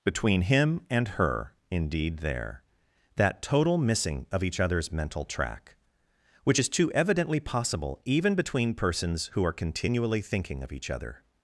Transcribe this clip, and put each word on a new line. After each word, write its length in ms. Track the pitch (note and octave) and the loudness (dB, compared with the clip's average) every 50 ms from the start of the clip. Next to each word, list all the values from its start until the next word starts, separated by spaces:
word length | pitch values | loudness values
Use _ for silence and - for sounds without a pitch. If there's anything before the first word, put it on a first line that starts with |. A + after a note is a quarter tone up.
| _ | _
Between 400 | G2+ E2+ - - A2 G2 F#2 F2+ | -2 -2 2 2 4 4 4 4
him 380 | F#2 C3 C3+ D3 D3+ E3 E3+ - _ | 4 4 4 4 2 0 -2 -4 _
and 180 | B2+ A#2+ A#2+ G#2+ | -2 0 0 -2
her 440 | - - F#2+ D2 A#1+ A1+ A1 - _ _ _ _ | 0 0 0 0 0 -4 -6 -10 _ _ _ _
indeed 500 | F#2 F2 D#2+ D2 D#2+ D#2 D#2 D#2+ E2 D2+ | -2 -2 -2 0 0 0 -2 -2 -2 -4
there 440 | D2+ D#2 C2 B1 A1 A1 A1+ - _ _ _ _ _ _ _ _ _ _ _ | -4 -4 -4 -4 -6 -10 -12 -16 _ _ _ _ _ _ _ _ _ _ _
that 260 | - G#2 F#2+ - - | 2 2 2 2 -4
total 360 | - - C3+ C#3+ D#3 E3+ F3 | -4 0 2 2 4 4 2
missing 480 | F3 C#3+ A2+ A2+ - - F2 D2 C2 - _ | 2 2 2 2 2 0 -2 -4 -4 -6 _
of 120 | - F#2 F#2+ | -2 -2 -2
each 160 | F2+ - - | -2 0 0
other's 320 | F#2 F2 F2+ E2+ D#2 - | 0 2 2 0 -2 -2
mental 340 | E2 D#2+ D#2 D2 - D2+ C#2+ | -4 -4 -4 -4 -4 -8 -8
track, 500 | - - - C2+ A1+ A1 - _ - - _ _ _ _ _ _ _ _ _ _ _ _ _ _ | -6 -4 -4 -4 -4 -6 -12 _ -20 -20 _ _ _ _ _ _ _ _ _ _ _ _ _ _
which 180 | C#3+ C3+ - | 4 4 4
is 100 | B2+ - | 2 2
too 220 | - - F3 D3 - | 2 2 2 2 4
evidently 460 | C#3+ E3 G3+ G3 E3+ E3+ - D#3 D3+ | 2 2 2 2 0 0 0 -2 -4
possible 640 | - - - A#2+ A#2 - - E2+ D2 C#2 C#2 - _ | -2 -2 -4 -2 -2 -2 -4 -4 -4 -6 -6 -6 _
even 300 | A#2+ C3 D#3+ E3+ G3+ G3+ | 0 0 2 4 2 2
between 400 | F3+ E3+ - - C3 A#2 A#2 A2 | 2 0 0 0 0 0 0 0
persons 560 | - - F2+ E2 - - E2+ E2+ E2 - - | 0 0 0 0 0 -2 -2 -2 -2 -4 -4
who 140 | - G#2 F#2 | 0 0 0
are 80 | E2+ | 0
continually 680 | E2 - - E2 D#2 - - A#2 B2 A#2+ A#2 A2+ A2 G#2+ | 0 0 -4 -4 -2 -2 -2 0 0 0 0 0 0 -2
thinking 420 | G2 - - G2 F2 - D2 C2+ | -2 -2 -4 -4 -2 -4 -6 -8
of 100 | C2+ C2 | -8 -8
each 180 | C#2+ C2 - - | -10 -10 -8 -6
other. 340 | C2+ A#1+ A1+ A#1 A#1 - _ _ _ _ | -6 -6 -6 -10 -12 -14 _ _ _ _